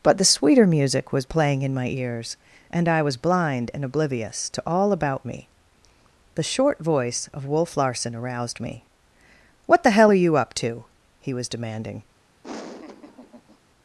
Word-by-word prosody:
But - - +5
the 190 - +2
sweeter 240 - +7
music 140 -7 +1
was 135 - -1
playing 145 -1 0
in 135 -1 -3
my 125 -2 -3
ears, 120 -2 -7 0.3
and 170 0 -1
I 160 -1 +3
was 145 -3 -2
blind 155 -5 -1
and 145 - -7
oblivious 130 -5 -4
to - - -7
all 190 +5 +1
about 145 -8 -3
me. 120 - -12 0.9
The 165 - -3
short 265 - 0
voice 135 -7 -2
of 145 -2 -11
Wolf 160 +4 -2
Larsen 125 -4 -2
aroused 120 0 -8
me. - - -11 0.8
"What 345 +1 +5
the 260 - +6
hell 215 -1 +7
are - - +6
you 175 -5 +3
up 115 -5 0
to?" 115 -1 -5 0.3
he 135 - -8
was 125 -1 -6
demanding. 110 -2 -10
140 Hz, 160 wpm, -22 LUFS, 120-170 Hz, 0.9 s, sweeter